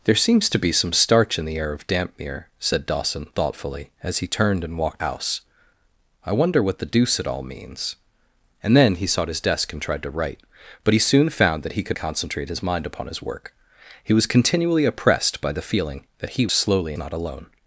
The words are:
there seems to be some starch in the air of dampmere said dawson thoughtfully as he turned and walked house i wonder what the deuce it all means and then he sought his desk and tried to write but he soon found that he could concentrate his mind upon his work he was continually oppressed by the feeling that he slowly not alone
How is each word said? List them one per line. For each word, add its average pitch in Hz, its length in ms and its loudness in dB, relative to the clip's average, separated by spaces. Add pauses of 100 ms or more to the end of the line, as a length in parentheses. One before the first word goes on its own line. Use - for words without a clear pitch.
there - 100 4
seems 226 340 4
to - 100 0
be 87 120 2
some 87 220 0
starch - 440 4
in 80 80 -4
the 80 120 -4
air 78 160 -4
of 73 120 -12
dampmere 80 640 -6 (100)
said - 300 -2
dawson 73 380 -4 (100)
thoughtfully 71 560 -4 (100)
as - 160 -4
he 87 100 -4
turned 98 360 0
and 82 160 -6
walked 78 240 -2
house - 380 -4 (840)
i 87 80 -4
wonder 151 300 2
what 95 160 -2
the - 80 -6
deuce - 320 2
it - 80 -6
all 65 160 -4
means - 540 -12 (680)
and 107 140 4
then 123 180 6
he 90 140 -2
sought 82 200 0
his 80 120 -6
desk - 320 -2
and 76 100 -8
tried 73 220 -4
to 71 60 -6
write 76 280 -4 (460)
but 107 100 4
he 107 60 4
soon 147 300 6
found 80 340 2
that - 80 -6
he 101 100 -2
could - 140 -4
concentrate 78 560 -6
his 85 160 -6
mind 90 240 -2
upon - 180 -8
his - 160 -10
work - 320 -10 (500)
he 107 100 2
was 110 120 6
continually 165 580 4
oppressed - 560 2
by 73 120 -2
the 76 100 -4
feeling 78 420 -4 (140)
that - 140 -8
he 120 200 0
slowly 90 460 2
not 73 160 -6
alone 82 380 -6 (160)